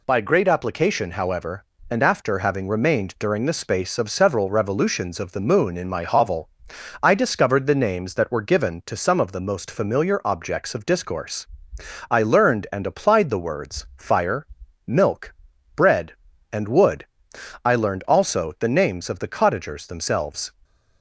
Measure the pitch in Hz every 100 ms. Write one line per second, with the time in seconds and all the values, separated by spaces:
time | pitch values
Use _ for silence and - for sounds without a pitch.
0 | - 127 107 170 190 160 117 - 180 -
1 | 90 87 92 90 85 92 _ _ - 117
2 | 160 190 - 95 101 95 92 110 147 135
3 | 95 - 104 104 135 165 - 95 92 -
4 | 107 - 190 123 95 107 101 98 208 -
5 | 90 85 92 101 98 190 110 87 90 90
6 | 82 - 113 82 - _ - - - -
7 | 156 202 254 - 135 135 135 143 113 90
8 | 92 - 110 117 104 180 107 85 - 110
9 | - 180 98 95 95 98 - - 104 127
10 | 180 196 - 90 90 82 - 117 107 175
11 | - 82 69 - - - - - - -
12 | - 117 110 170 202 110 - 101 95 -
13 | - 220 165 101 85 73 71 - - -
14 | - 101 87 123 - - - _ - 135
15 | 165 - - - - _ _ - 180 104
16 | 85 - - _ _ 104 104 139 175 76
17 | - _ _ - - - 123 123 107 95
18 | - 170 196 98 80 - 117 151 175 90
19 | - 98 107 - 214 113 82 73 - 85
20 | - 104 73 - - _ _ _ _ _